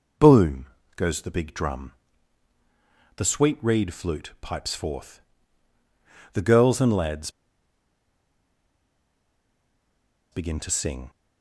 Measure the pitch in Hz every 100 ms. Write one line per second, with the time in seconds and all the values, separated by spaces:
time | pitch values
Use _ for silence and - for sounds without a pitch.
0 | _ _ 151 131 82 65 64 _ _ -
1 | 87 80 92 92 78 - 78 65 65 _
2 | _ _ _ _ _ _ _ _ _ _
3 | _ - 101 - 147 143 113 113 98 -
4 | 87 76 - - - 80 - - 80 67
5 | - - _ _ _ _ _ _ _ _
6 | _ - - - 92 117 127 117 127 101
7 | 80 76 - _ _ _ _ _ _ _
8 | _ _ _ _ _ _ _ _ _ _
9 | _ _ _ _ _ _ _ _ _ _
10 | _ _ _ - 80 76 - - 82 65
11 | 65 _ _ _